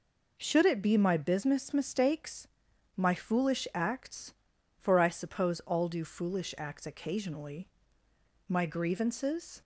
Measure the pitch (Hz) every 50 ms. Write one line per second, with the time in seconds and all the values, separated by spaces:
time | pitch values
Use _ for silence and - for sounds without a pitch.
0 | _ _ _ _ _ _ _ _ - - - 302 339 381 277 202 185 208 220 214
1 | 202 185 175 160 143 - 180 196 - 269 277 262 - - - 285 262 - - -
2 | 254 269 320 - - - - - - _ _ _ _ _ _ _ _ _ _ -
3 | 185 180 180 - - - 220 240 262 269 262 - - - - 180 165 196 247 -
4 | - - - - - - _ _ _ _ _ _ _ _ _ _ - 208 185 180
5 | 170 170 - - - - - - 185 175 170 - - - 170 170 175 170 165 170
6 | 160 - - - 175 175 190 190 165 - - - 151 147 147 - - 156 139 -
7 | - 160 175 220 202 180 147 156 147 147 143 160 185 _ _ _ _ _ _ _
8 | _ _ _ _ _ _ _ _ _ - 180 175 175 160 - 170 170 170 180 180
9 | 226 240 - - - 277 320 339 - - - - _